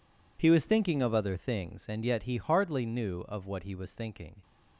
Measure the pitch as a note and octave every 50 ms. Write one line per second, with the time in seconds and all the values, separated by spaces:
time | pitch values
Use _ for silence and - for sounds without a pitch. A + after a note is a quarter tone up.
0 | _ _ _ - - - _ - - D#3+ E3 D#3 - - G#3+ A3+ G3+ F#3 D#3 C#3
1 | C3 A#2 A2 A2 G2 G2+ F#2 F2+ - - A#2+ G2+ F2+ E2+ F2+ F2+ - - G#2+ A2
2 | A2+ A#2+ A#2+ A2 - A#2+ B2 A2 - - D#3+ F#3 G3+ E3+ D3+ C3 A#2+ A2+ A2+ B2
3 | A#2 G2 F2+ F2 - - G#2 G#2 G2 G2 G2 F#2 F2 G2 F#2+ F#2 F#2+ F#2 - -
4 | A2+ A2 G2+ - - D#2+ F2 G2 - _ _ _ _ _ _